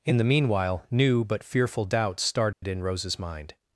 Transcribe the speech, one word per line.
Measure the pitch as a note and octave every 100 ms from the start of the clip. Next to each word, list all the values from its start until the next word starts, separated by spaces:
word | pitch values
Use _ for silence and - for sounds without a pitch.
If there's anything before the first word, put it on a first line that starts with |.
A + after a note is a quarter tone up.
In | - B2
the |
meanwhile, | A#2 D3 C3+ G2 F#2 F#2 -
new | A#2+ C3+ A#2+
but | G#2+ G#2+
fearful | - B2 B2 -
doubts | G2+ A2+ G#2+ F2+
started | - - G#2+ G2+ G2
in | F#2
Rose's | F#2 F#2 F#2 -
mind. | F2 D#2 D2+ - _